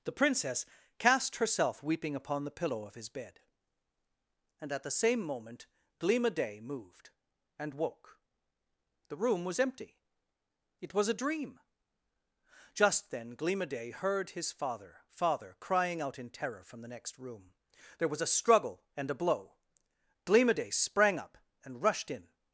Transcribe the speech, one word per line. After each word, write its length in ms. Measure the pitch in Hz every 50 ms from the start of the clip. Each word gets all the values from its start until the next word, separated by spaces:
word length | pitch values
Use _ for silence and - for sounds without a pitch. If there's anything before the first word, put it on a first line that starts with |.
| _
The 80 | -
Princess 540 | - - 262 294 254 - - 135 123 - - - - - _ _ _
cast 400 | _ - 240 262 262 - - -
herself 460 | - 233 214 - - 160 127 107 - -
weeping 320 | 147 165 160 - 156 143
upon 280 | 131 - - 143 143 143
the 140 | 143 -
pillow 280 | - 170 156 123 110 104
of 100 | 101 -
his 140 | 120 107 -
bed; 320 | _ 135 117 98 _ - _ _ _ _ _ _ _ _ _ _ _ _ _ _ _ _ _ _ _ _ _ _ _ _
and 120 | 156 143
at 100 | 143 135
the 100 | - 147
same 300 | - - - 226 247 233
moment 460 | 190 151 139 120 110 113 120 - - _ _ _ _ _ _ _
Gleam 260 | 170 180 226 247 240
o' 60 | 233
Day 280 | 175 160 135 107 104 104
moved, 520 | 113 127 143 127 104 90 _ - _ - _ _ _ _ _ _ _ _ _ -
and 160 | 147 151 135
woke. 440 | 143 160 123 - _ - - - _ _ _ _ _ _ _ _ _ _ _ _ _ _ _ _ _ _ _
The 60 | 147
room 300 | 147 214 247 214 175 175
was 140 | 185 180 -
empty. 420 | 262 262 262 - - - _ _ _ _ _ _ _ _ _ _ _ _ _ _ _ _ _ _
It 160 | 190 - -
was 120 | 202 208
a 120 | 214 226 180
dream! 400 | 247 285 320 311 277 156 - - _ _ _ _ _ _ _ _ _ _ _ _ _ _ _ _ _ _ - - - - _
Just 380 | - 208 202 185 - - _
then 240 | - 120 117 120 120
Gleam 260 | 113 151 175 196 196
o' 40 | 185
Day 260 | 143 139 117 117 120
heard 400 | - - - 196 196 196 185 -
his 200 | - 175 165 -
father 500 | - - 147 131 117 104 101 87 78 - _
father 480 | _ _ - 180 170 147 123 107 92 - _
crying 420 | - - 190 185 180 180 175 165
out 160 | 147 139 120
in 140 | - 123 113
terror 320 | - - 151 135 110 92 90
from 180 | - - 117
the 60 | 113
next 320 | 120 123 113 _ - - -
room. 340 | 127 127 117 104 95 90 _ _ _ _ _ - - - - _
There 80 | 170
was 140 | 151 147 147
a 120 | 165 - -
struggle 500 | - - 233 233 208 - 117 90 - _ _ _
and 140 | - 139 131
a 40 | 143
blow. 420 | 120 175 175 147 101 95 - _ _ _ _ _ _ _ _ _ _ _ _ _ _ _
Gleam 240 | - 196 240 254 240
o' 40 |
Day 180 | 208 156 120 101
sprang 480 | - - - - _ 196 208 208 185 143
up, 180 | 95 - - - _ _ _ _
and 200 | - 131 127 120
rushed 280 | 151 214 196 - - -
in. 200 | 143 107 87 _ _ _ _ _